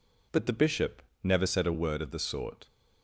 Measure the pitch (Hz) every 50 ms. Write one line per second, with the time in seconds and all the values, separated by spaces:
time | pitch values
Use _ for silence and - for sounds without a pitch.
0 | _ _ _ _ _ _ - 120 110 - 113 113 151 156 - - 80 71 - -
1 | - _ _ _ - 92 92 87 92 90 - 95 85 85 82 80 82 80 76 73
2 | 78 69 73 80 - - - 69 62 57 - _ - _ _ _ _ _ _ _